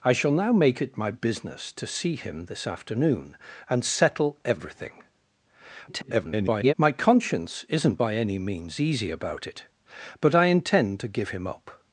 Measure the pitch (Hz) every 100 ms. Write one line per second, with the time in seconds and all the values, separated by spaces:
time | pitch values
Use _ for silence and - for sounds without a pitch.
0 | 131 123 151 151 214 220 147 127 139 -
1 | 107 107 113 107 90 - - - - -
2 | 175 160 98 80 87 - - 87 - 110
3 | 160 101 67 - - - - 123 - -
4 | 160 - 147 - - 113 76 - - -
5 | - _ _ _ _ _ - - - -
6 | - 113 80 107 98 110 127 151 151 135
7 | - 247 - 101 82 - - 156 147 92
8 | 117 107 110 98 95 90 82 - 151 135
9 | 95 80 85 82 87 - - _ _ -
10 | - - 151 170 175 175 175 196 104 98
11 | 117 107 101 92 90 - - - _